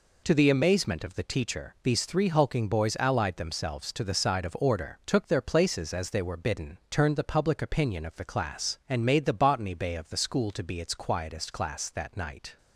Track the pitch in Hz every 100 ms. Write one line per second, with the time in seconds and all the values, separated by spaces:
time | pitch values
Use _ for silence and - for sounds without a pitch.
0 | _ _ - 151 143 139 165 196 - 80
1 | 82 - - 135 120 78 67 _ 135 117
2 | - 175 202 156 143 123 107 107 107 -
3 | 131 127 101 87 82 - 82 71 - -
4 | 101 92 113 98 92 - 139 107 - -
5 | - 208 - 151 - 160 180 - 80 87
6 | 90 110 90 85 117 98 76 85 _ -
7 | 151 143 - 156 151 143 131 - 139 87
8 | 80 - - 110 76 - - - _ 127
9 | 117 151 151 110 139 131 98 85 90 82
10 | 78 - - 143 107 - 87 87 85 -
11 | - 95 80 80 - - 80 71 - -
12 | 76 - 78 65 - - _